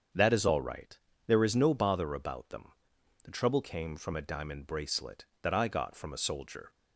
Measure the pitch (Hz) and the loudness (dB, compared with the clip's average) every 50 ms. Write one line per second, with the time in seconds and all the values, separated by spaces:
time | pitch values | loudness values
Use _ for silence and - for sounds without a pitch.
0 | _ _ _ 87 101 113 120 104 95 92 78 73 65 62 62 62 - _ - _ | _ _ _ 4 6 6 6 4 4 4 2 2 0 -4 -8 -10 -12 _ -20 _
1 | _ _ _ _ _ - 113 110 110 107 104 123 139 160 147 117 110 98 95 90 | _ _ _ _ _ 4 4 6 6 4 4 4 4 4 4 4 2 2 2 2
2 | 85 73 71 69 69 71 65 60 - _ - 57 - - _ _ _ _ _ _ | 0 -4 -4 -6 -6 -8 -8 -8 -12 _ -14 -14 -14 -18 _ _ _ _ _ _
3 | _ _ _ _ _ - 101 - - 123 135 139 - - - 85 80 80 78 78 | _ _ _ _ _ -14 -6 0 0 2 2 0 -2 -4 -8 -6 -6 -6 -8 -8
4 | - - 80 76 71 - 78 73 76 73 71 71 69 - 80 78 76 73 - - | -8 -6 -6 -6 -6 -6 -6 -6 -6 -8 -8 -10 -8 -6 -6 -6 -4 -4 -6 -6
5 | - 57 - - - _ _ _ - 82 87 101 117 113 - 80 62 - - - | -6 -8 -14 -16 -20 _ _ _ -2 0 0 0 0 0 -2 -4 -4 -4 -8 -12
6 | - 80 69 64 - - - 69 69 - - - 50 - _ _ _ _ _ | -10 -10 -6 -4 -4 -4 -4 -6 -8 -12 -14 -14 -14 -16 _ _ _ _ _